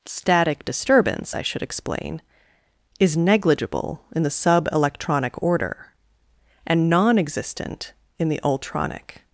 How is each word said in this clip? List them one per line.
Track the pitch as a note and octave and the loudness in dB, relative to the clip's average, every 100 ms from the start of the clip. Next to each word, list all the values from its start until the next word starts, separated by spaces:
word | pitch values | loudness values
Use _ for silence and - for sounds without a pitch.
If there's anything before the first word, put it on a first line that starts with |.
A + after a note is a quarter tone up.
Static | - - - F3 E3+ D3 | -14 -6 0 2 2 -2
disturbance, | - - - C4+ - - - | -6 -6 4 4 4 -2 -6
I | - | -8
should | - - | -6 -6
explain, | - - - - - D#3+ _ _ _ _ _ _ _ _ | -8 -8 -6 -6 -8 -10 _ _ _ _ _ _ _ _
is | F#3 D#3 | 2 2
negligible | E3+ G#3+ F3 D3 - C#2+ - D3 _ D#3+ | 2 4 4 2 0 -4 -6 -10 _ -2
in | |
the | D3 | -2
sub | - F3 E3+ D#3 | 0 4 4 2
electronic | D3+ D3 - - C#3+ B2+ - | 0 0 -2 -4 -2 -2 -4
order, | E3+ F3 F#2 - - _ _ _ _ _ _ _ - | -2 0 -2 -8 -16 _ _ _ _ _ _ _ -2
and | E3 E3 | 2 4
non | E3+ A3 A3+ | 4 4 2
existent | D3 - - - - - - _ _ _ | 0 -4 -8 -10 -10 -10 -14 _ _ _
in | D#3+ | -2
the | D3+ | 0
ultronic. | D3 C3+ - - - - - - _ | -2 -2 -4 -6 -6 -8 -16 -20 _